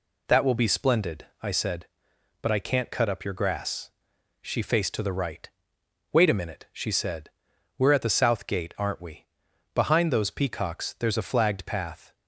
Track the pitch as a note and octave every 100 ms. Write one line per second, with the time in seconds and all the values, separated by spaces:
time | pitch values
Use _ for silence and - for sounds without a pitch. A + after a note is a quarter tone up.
0 | _ _ - C3 C#3 A#2+ A2+ - C3+ A#2+
1 | F2+ D#2 - _ A2 F#2+ G2 F2 - _
2 | _ _ _ _ A2 G#2+ - B2+ B2+ -
3 | A2 F#2+ G2+ F#2+ G2 D#2+ - - - _
4 | _ _ _ _ - - G2+ A2+ G2 -
5 | G2 F#2 F2 D#2+ - _ _ _ _ _
6 | _ D#3 F3 G#2+ E2 - - - A2+ -
7 | G2 E2 - _ _ _ _ - C3 C#3+
8 | A#2 - B2 A#2 - G2 E2 - G2+ -
9 | E2+ D#2 _ _ _ _ _ - A2+ D#3+
10 | E3+ B2 G#2 - C#3 - F2+ D#2+ - -
11 | A#2 G#2+ - B2 A2 G2 - G2+ E2+ D#2
12 | - _